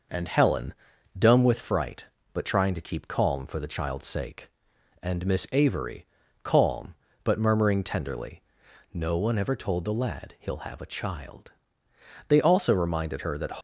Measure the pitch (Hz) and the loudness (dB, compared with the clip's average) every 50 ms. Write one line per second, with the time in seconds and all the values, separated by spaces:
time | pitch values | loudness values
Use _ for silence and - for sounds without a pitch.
0 | _ _ - 87 87 - - - 135 95 69 64 60 71 - _ _ _ _ _ | _ _ -6 -6 -4 0 2 4 4 4 2 0 -4 -8 -12 _ _ _ _ _
1 | _ _ _ 92 - 110 120 127 123 123 117 - - - 104 85 71 57 - - | _ _ _ 4 6 6 8 8 6 4 2 0 -2 -2 0 0 0 -4 -8 -14
2 | - _ _ _ _ _ _ 90 - - - 98 95 98 92 87 - - 80 78 | -18 _ _ _ _ _ _ -6 -4 0 0 2 2 2 0 -4 -6 -6 -8 -8
3 | - _ - - 110 82 71 69 67 - - 78 73 73 - - 80 69 65 71 | -8 _ -2 0 0 0 0 -4 -6 -6 -6 -6 -6 -6 -6 -4 -4 -4 -4 -6
4 | - - - 76 69 - - - - _ _ _ _ _ _ _ _ _ _ _ | -6 -4 -4 -4 -4 -6 -10 -16 -20 _ _ _ _ _ _ _ _ _ _ _
5 | - 92 90 87 85 95 92 92 - - - 139 151 135 95 76 64 60 55 - | -4 -4 -4 -2 0 0 0 0 0 0 2 2 2 2 2 -2 -6 -6 -10 -12
6 | - _ _ _ _ _ _ _ _ - - 151 110 76 62 55 - - - _ | -18 _ _ _ _ _ _ _ _ 2 4 4 4 4 0 -6 -10 -14 -18 _
7 | _ _ _ _ _ 117 101 92 110 110 110 107 107 104 101 98 95 - - 95 | _ _ _ _ _ 0 0 2 2 2 4 4 4 4 2 2 0 -2 -4 -4
8 | 71 67 65 58 55 58 - - _ _ _ _ _ - - - _ _ - 85 | -4 -4 -6 -8 -8 -12 -14 -18 _ _ _ _ _ -20 -20 -20 _ _ -6 -2
9 | 80 80 85 85 98 113 117 104 101 - 131 - - 104 90 90 87 104 107 117 | 0 0 0 2 2 0 0 0 0 0 -2 -2 -2 -2 -2 0 0 -2 -2 -2
10 | 127 120 71 65 - - - _ - - 76 76 - - - - 80 - - - | -2 -4 -4 -8 -12 -16 -20 _ -8 -6 -6 -6 -8 -12 -10 -10 -12 -10 -8 -6
11 | - 98 90 71 67 - - - - - _ _ _ _ _ _ _ _ _ _ | -6 -6 -6 -6 -10 -12 -16 -18 -20 -20 _ _ _ _ _ _ _ _ _ _
12 | - - - - - _ 147 151 - 160 180 202 - - 107 92 87 85 82 80 | -20 -20 -20 -20 0 _ 4 6 6 6 4 4 4 2 2 2 2 0 0 -2
13 | 80 80 78 76 - 85 73 73 78 76 - - | -2 -4 -4 -4 -4 -6 -4 -4 -4 -6 -6 -8